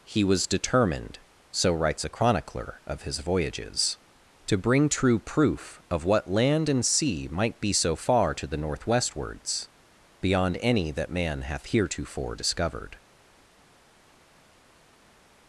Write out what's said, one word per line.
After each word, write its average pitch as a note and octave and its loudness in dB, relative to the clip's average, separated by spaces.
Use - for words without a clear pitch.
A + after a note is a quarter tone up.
He - 0
was F#2+ 4
'determined,' F2 0
so F#2 2
writes D#2+ 0
a D2+ -6
chronicler - -2
of D2 -8
his C#2+ -6
voyages, C#2+ -2
'to G#2 2
bring C3 4
true B2 4
proof - 0
of D#2+ -2
what G2+ 2
land C#3+ 2
and B2+ 2
sea D#2+ 0
might G2 -2
be G2+ 0
so E2 2
far G2+ 2
to - -8
the D2 -4
northwestwards D2+ -4
beyond F#2 2
any G#2 2
that C#2 -4
man D#2+ -2
hath C#2+ -8
heretofore D2 -2
discovered.' - -4